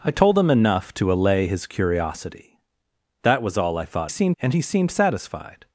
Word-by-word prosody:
I - - -1
told 195 +7 +4
him 195 -5 +4
enough 110 -8 +2
to 95 -3 0
allay 95 +1 +2
his 95 -1 -5
curiosity. 85 -4 -5 0.6
That - - +3
was - - -4
all 85 -1 -1
I 80 - -5
thought 80 +3 -6
seemed, 185 -4 -1
and 130 +1 -1
he 170 - +1
seemed 185 0 -1
satisfied. 205 -1 -3
105 Hz, 190 wpm, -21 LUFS, -, 0.6 s, told